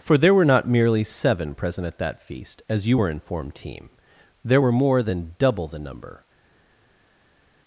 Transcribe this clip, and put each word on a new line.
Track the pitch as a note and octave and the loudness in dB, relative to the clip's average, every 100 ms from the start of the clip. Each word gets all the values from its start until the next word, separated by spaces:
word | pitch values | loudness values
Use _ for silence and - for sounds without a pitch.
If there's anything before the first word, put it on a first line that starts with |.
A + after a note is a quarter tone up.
For | - D3 | 2 4
there | E3 | 6
were | G3 | 6
not | D#3+ C3 A2+ | 4 4 4
merely | A#2+ A#2 A2 | 2 4 2
seven | G#2+ - C#3 F#2 D2+ | -2 -2 -2 0 -4
present | C#2+ F2+ F2 | -6 -6 -4
at | F2 - | -8 -6
that | E2 - | -8 -8
feast, | _ C2+ - - - | _ -14 -14 -18 -6
as | A2 G2+ | -4 0
you | |
were | B2+ F#2+ | 0 0
informed; | D2+ - E2+ D2 - | -4 -8 -8 -8 -14
team | - G1+ - _ _ _ _ _ | -16 -16 -20 _ _ _ _ _
there | A2+ C3 | 0 2
were | B2+ | 4
more | A#2+ C#3 C3 | 2 2 2
than | G#2 F2+ E2 E2+ | 0 -4 -8 -2
double | C3+ G2+ D#2+ | -2 0 -8
the | D2+ | -10
number. | C#2+ B1 - G1+ _ _ _ _ _ _ _ _ _ _ _ _ _ _ | -12 -14 -18 -20 _ _ _ _ _ _ _ _ _ _ _ _ _ _